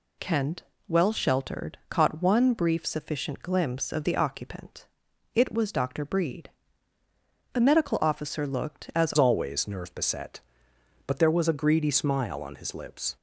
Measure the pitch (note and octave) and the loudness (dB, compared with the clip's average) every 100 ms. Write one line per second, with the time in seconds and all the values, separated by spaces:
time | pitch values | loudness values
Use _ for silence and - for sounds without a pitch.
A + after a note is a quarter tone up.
0 | _ _ - D#3 C3+ F3 _ _ - E3+ | _ _ -2 0 0 -4 _ _ 0 2
1 | F#3+ A3 - C3 - - D#3 - _ - | 2 0 0 0 -2 -8 -8 -10 _ 2
2 | D#3 D#3 F3 A3 B3+ A#3 E3+ E3 - D#3 | 2 2 2 4 2 2 0 0 -4 -8
3 | - D3 - - - F#3 C#3+ B2+ - D#3 | -6 -6 -4 -8 -2 0 0 -2 -4 -2
4 | D3+ E3 D3 - - - - - - _ | -2 0 -2 -4 -12 -12 -14 -20 -20 _
5 | _ _ _ - B3+ A3+ G#3+ D3 B2+ - | _ _ _ 0 2 0 -2 -2 -4 -4
6 | D3 G3 D#3+ F3 - _ _ _ _ _ | -4 -2 -2 -8 -16 _ _ _ _ _
7 | _ _ _ _ _ B3 B3 D#4 - A3+ | _ _ _ _ _ 2 6 6 4 2
8 | D#3 D3+ D3 - D3 C3 B2+ _ - E3 | 2 0 -6 -4 -2 -2 -4 _ -4 0
9 | D#3+ - B2+ G2 C#2+ C#2+ - G2 F2 - | 2 4 4 4 0 -4 -4 -6 -8 -6
10 | - D2 C#2+ - _ _ _ _ _ _ | -4 -4 -8 -14 _ _ _ _ _ _
11 | - C3+ D#3+ E3+ D#3+ D3 D3+ D#3+ D3+ - | -6 2 2 4 0 2 2 4 2 0
12 | C#3+ C#3 A2 D2 C#2 C#2 E2+ E2 C#2 - | 0 0 -2 -4 -8 -10 -10 -10 -12 -8
13 | - - | -10 -8